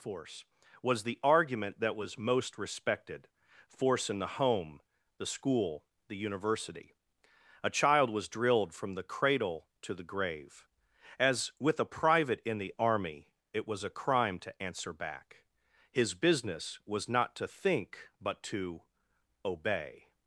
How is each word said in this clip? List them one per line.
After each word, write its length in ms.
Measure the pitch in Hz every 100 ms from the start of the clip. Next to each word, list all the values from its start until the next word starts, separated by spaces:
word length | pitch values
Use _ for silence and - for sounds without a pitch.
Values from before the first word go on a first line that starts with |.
Force 440 | 117 90 76 - - _ _ -
was 220 | 123 120
the 160 | 110 117
argument 560 | 139 160 156 120 101 -
that 160 | 110
was 220 | 101 98 -
most 400 | 110 127 - -
respected, 720 | 95 - - 104 - 76 _ _ _ - _
force 420 | - 131 123 -
in 80 | 101
the 160 | 92
home, 460 | - 131 107 78 73 _ _ _ _
the 60 |
school, 600 | - - 139 127 90 76 _ _ _
the 80 | 101
university. 760 | 104 98 104 110 - 78 - _ _ _ _ _ _ -
A 60 | 101
child 400 | - 143 147 127
was 180 | 107 90
drilled 460 | 110 123 117 90
from 200 | - 101
the 100 | 92
cradle 640 | 92 - 139 135 101 80 _ _
to 100 | -
the 100 | 92
grave. 640 | 85 98 95 76 69 - _ _ _ _ - -
As 320 | 131 120 - _
with 220 | 135 156
a 40 |
private 560 | 117 - 160 165 139 107
in 140 | 113 107
the 140 | 95 -
army, 540 | 117 110 87 73 _ _ _
it 140 | 110 107
was 160 | 101
a 60 | 98
crime 500 | - - 127 113 90
to 240 | - -
answer 320 | 92 85 -
back. 520 | 80 82 67 _ - _ _ _ _ _
His 220 | - 110
business 640 | 90 170 156 104 80 - - -
was 220 | 104 -
not 260 | 123 - -
to 120 | 101
think, 600 | - 196 151 90 - - _
but 220 | 101 92
to 380 | - 104 90 82 _ _ _ _ _ _
obey. 640 | 101 87 107 95 71 - _ _